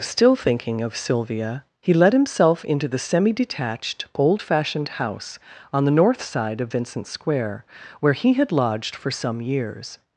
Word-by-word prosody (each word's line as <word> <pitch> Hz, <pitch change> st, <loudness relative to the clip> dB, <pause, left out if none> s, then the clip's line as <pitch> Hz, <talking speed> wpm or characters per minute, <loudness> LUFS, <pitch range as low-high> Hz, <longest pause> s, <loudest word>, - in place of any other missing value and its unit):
Still 250 Hz, +3 st, +5 dB
thinking 120 Hz, -, -2 dB
of 115 Hz, -1 st, -5 dB
Sylvia, 115 Hz, +1 st, -3 dB, 0.2 s
he 180 Hz, -, +3 dB
let 175 Hz, +4 st, +6 dB
himself 185 Hz, -12 st, +4 dB
into 150 Hz, -1 st, -1 dB
the 130 Hz, 0 st, -4 dB
semi 180 Hz, -, +2 dB
detached, 140 Hz, -, -4 dB
old 155 Hz, +9 st, +3 dB
fashioned 155 Hz, -3 st, -1 dB
house -, -, -7 dB, 0.3 s
on 140 Hz, 0 st, +2 dB
the 140 Hz, -, +3 dB
north 180 Hz, -, +4 dB
side 110 Hz, +2 st, -4 dB
of 120 Hz, -1 st, -5 dB
Vincent 120 Hz, -1 st, -5 dB
Square, 120 Hz, -10 st, -4 dB, 0.3 s
where 145 Hz, -1 st, +4 dB
he 250 Hz, -, +3 dB
had 280 Hz, -3 st, +1 dB
lodged 115 Hz, -7 st, -1 dB
for 135 Hz, -, -5 dB
some 115 Hz, -2 st, -4 dB
years. 125 Hz, -3 st, -5 dB
140 Hz, 165 wpm, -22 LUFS, 120-175 Hz, 0.3 s, let